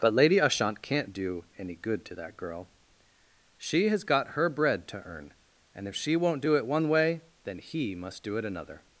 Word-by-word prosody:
But 115 -1 +5
Lady 180 - +7
Ushant 105 0 +2
can't 140 -8 -2
do 90 -3 -6
any 90 -3 -9
good 110 +4 -4
to - - -13
that - - -12
girl. 85 +2 -10 0.9
She 175 +7 +2
has 210 -3 +1
got 140 -8 +2
her 165 +4 +1
bread 150 - +1
to 105 -3 -11
earn, 75 -5 -14 0.4
and 100 +1 -10
if 100 - -10
she 155 +2 +1
won't 170 -4 +1
do 150 +1 +4
it - - -2
one 155 +2 +1
way 160 +1 +3 0.2
then - - -9
he 150 - -5
must 90 +2 -11
do 105 0 -4
it 115 - -3
another. 90 -7 -9
115 Hz, 205 wpm, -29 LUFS, 95-160 Hz, 0.9 s, Lady